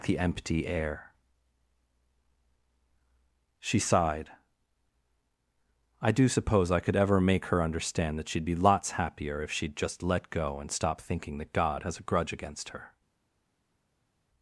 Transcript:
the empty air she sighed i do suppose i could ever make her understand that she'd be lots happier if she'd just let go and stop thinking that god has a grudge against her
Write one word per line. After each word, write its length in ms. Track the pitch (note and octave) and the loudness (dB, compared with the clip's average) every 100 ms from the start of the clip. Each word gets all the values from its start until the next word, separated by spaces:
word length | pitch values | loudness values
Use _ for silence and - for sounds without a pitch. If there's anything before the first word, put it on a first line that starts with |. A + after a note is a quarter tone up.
the 140 | - D2+ | -2 0
empty 480 | F2+ E2+ - D#2+ | 0 -2 -2 -2
air 480 | - F2 D#2 D2+ - _ _ _ _ _ _ _ _ _ _ _ _ _ _ _ _ _ _ _ _ _ _ _ _ _ | 0 -2 -4 -6 -12 _ _ _ _ _ _ _ _ _ _ _ _ _ _ _ _ _ _ _ _ _ _ _ _ _
she 200 | - G#2+ | -2 0
sighed 520 | - G2 E2 D2+ D#2 - _ _ _ _ _ _ _ _ _ _ _ _ _ _ _ _ | 4 2 2 -2 -8 -18 _ _ _ _ _ _ _ _ _ _ _ _ _ _ _ _
i 120 | A#2 | 2
do 160 | A2+ C3 | 6 4
suppose 420 | - - G#2+ F2 | 4 4 4 4
i 80 | F2 | 2
could 160 | - | 2
ever 240 | G2 G2+ G2 | 2 4 4
make 280 | F#2 F#2 - | 4 2 2
her 140 | F2+ | 0
understand 560 | D#2+ D#2+ - - D#2+ D#2 | 0 -2 -4 -2 -2 -4
that 120 | - | -4
she'd 160 | F2 | -4
be 100 | D#2 | -2
lots 360 | E2+ G2 G2 - | 4 4 4 0
happier 500 | - E2 - D2 D2 | -4 -6 -6 -8 -6
if 100 | D2+ | -6
she'd 240 | - D#2+ | -6 -6
just 260 | - E2+ - | -4 -6 -4
let 300 | F2 F2 - | 0 0 -2
go 300 | - D2+ C#2+ | -4 -4 -4
and 100 | C#2+ | -8
stop 300 | - E2 D#2 | -4 -2 -4
thinking 360 | - F2 - D2 | -6 -6 -6 -10
that 120 | D2+ | -4
god 320 | - E2 D2 | 0 0 -2
has 160 | F2+ - | -6 -8
a 40 | |
grudge 280 | - F2+ D#2 | -2 0 0
against 380 | - D2+ D2+ - | -8 -12 -12 -12
her 260 | - - _ _ _ _ _ _ _ _ _ _ _ _ _ _ _ | -14 -16 _ _ _ _ _ _ _ _ _ _ _ _ _ _ _